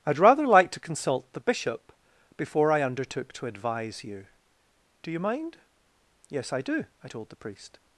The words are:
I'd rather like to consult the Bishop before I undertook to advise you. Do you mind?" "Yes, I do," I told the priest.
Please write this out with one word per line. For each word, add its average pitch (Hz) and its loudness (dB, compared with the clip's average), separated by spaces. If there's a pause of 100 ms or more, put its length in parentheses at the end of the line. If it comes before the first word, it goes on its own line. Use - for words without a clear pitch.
I'd 147 0
rather 277 8
like 185 8
to - -10
consult 147 -4
the - -10
Bishop - -4 (460)
before 151 2
I 151 2
undertook 127 -6
to - -10
advise 113 -8
you. 101 -14 (800)
Do 165 -10
you 165 -6
mind?" 269 -4 (720)
"Yes, 135 -6
I 131 -4
do," 285 -6 (180)
I 117 -16
told 113 -14
the 113 -18
priest. - -16 (180)